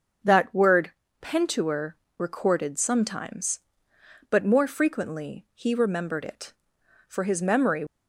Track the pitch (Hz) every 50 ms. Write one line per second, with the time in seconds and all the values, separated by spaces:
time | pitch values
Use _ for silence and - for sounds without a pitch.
0 | _ _ _ _ _ 196 226 - - - - 190 196 190 185 175 160 - _ _
1 | _ _ _ _ - - - 320 339 330 - 240 165 160 151 147 151 156 - _
2 | _ _ _ - 175 175 - - - 196 180 160 156 147 143 - - - 247 240
3 | 214 - 180 - - - - - - - - - _ _ _ _ _ _ _ _
4 | _ - - - _ _ - 208 202 196 220 269 285 269 - - 302 311 302 233
5 | 175 147 156 156 151 - - 160 _ _ _ _ - 233 240 240 240 208 180 175
6 | 175 165 165 151 147 147 - _ - - _ _ _ _ _ _ _ _ _ _
7 | _ _ - - 185 202 196 170 180 185 208 269 277 208 160 151 - - _ _
8 | _